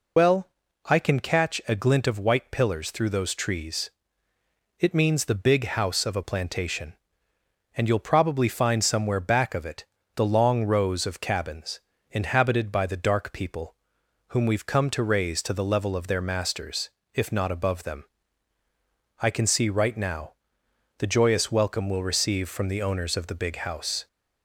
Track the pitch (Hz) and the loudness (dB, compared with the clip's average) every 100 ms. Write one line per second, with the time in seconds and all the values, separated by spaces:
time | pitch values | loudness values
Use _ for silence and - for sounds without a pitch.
0 | _ 160 170 190 - _ _ _ - 160 | _ 4 6 4 -2 _ _ _ 2 2
1 | - 139 - 165 160 - - 107 123 135 | 4 0 2 0 2 -4 -4 0 4 4
2 | 127 107 101 127 _ - 117 80 80 - | 2 0 0 0 _ 0 0 0 -8 -2
3 | 110 98 90 - - 90 80 - - _ | 0 0 -2 -4 -4 -4 -4 -8 -8 _
4 | _ _ _ _ _ _ _ _ 175 160 | _ _ _ _ _ _ _ _ 0 2
5 | 156 151 - 104 127 139 123 - 98 - | 2 2 0 2 4 4 2 -2 -2 -2
6 | 113 98 - 98 90 - 87 - 80 - | -2 -4 -4 -4 -2 -4 -4 -6 -10 -16
7 | _ _ _ _ _ _ _ - 113 110 | _ _ _ _ _ _ _ -2 0 0
8 | - 156 160 135 120 - 120 117 - 110 | 4 4 4 2 0 2 2 2 2 0
9 | 107 98 90 117 - 90 80 - - _ | 0 -2 2 0 2 -4 -8 -14 -18 _
10 | _ - 107 107 120 123 107 104 95 92 | _ -2 2 4 4 2 2 2 2 0
11 | 98 85 - 98 78 78 - - _ _ | -4 -6 -2 -2 -2 -10 -12 -14 _ _
12 | _ 110 - 131 123 117 107 101 95 92 | _ -4 0 2 4 2 0 -2 -2 0
13 | 104 101 - - 95 82 82 _ _ _ | 0 0 -2 -8 -8 -8 -12 _ _ _
14 | _ _ _ 127 117 107 - 139 139 - | _ _ _ 0 2 0 2 0 2 -2
15 | 110 104 87 82 - 101 98 104 101 92 | 2 2 2 -4 -4 -2 0 0 0 -4
16 | 90 95 90 92 90 - - - - _ | -2 -2 0 -4 -4 -6 -8 -8 -10 _
17 | _ - - 107 92 87 95 87 - 73 | _ -4 -2 -2 -2 0 -2 -2 -6 -10
18 | - _ _ _ _ _ _ _ _ _ | -14 _ _ _ _ _ _ _ _ _
19 | _ _ 113 - 113 - 113 101 110 110 | _ _ -2 0 0 2 0 2 0 0
20 | 98 80 71 _ _ _ _ _ _ _ | -4 -4 -10 _ _ _ _ _ _ _
21 | 101 117 117 107 - 113 104 110 98 95 | 0 4 4 4 2 2 0 0 -2 -2
22 | 92 - - 95 92 - 98 98 98 95 | -2 -2 0 -2 -4 -4 -2 -2 -2 -2
23 | 87 - 85 90 87 - - 80 - - | -2 -4 -6 -6 -6 -6 -8 -6 -6 -8
24 | - _ _ _ | -10 _ _ _